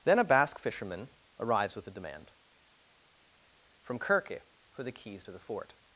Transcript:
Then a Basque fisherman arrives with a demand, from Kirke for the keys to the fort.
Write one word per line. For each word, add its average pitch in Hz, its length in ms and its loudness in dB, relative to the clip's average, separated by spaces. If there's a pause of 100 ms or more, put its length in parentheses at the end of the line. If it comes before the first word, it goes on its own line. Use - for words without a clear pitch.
Then 185 140 6
a 196 60 4
Basque 139 340 6
fisherman 104 520 -6 (300)
arrives 107 360 0
with 104 120 -12
a 101 100 -14
demand, 78 340 -12 (1500)
from 123 180 -8
Kirke - 420 -2 (280)
for - 120 -14
the 123 120 -8
keys 98 320 -14
to - 80 -16
the 90 80 -16
fort. - 340 -8 (240)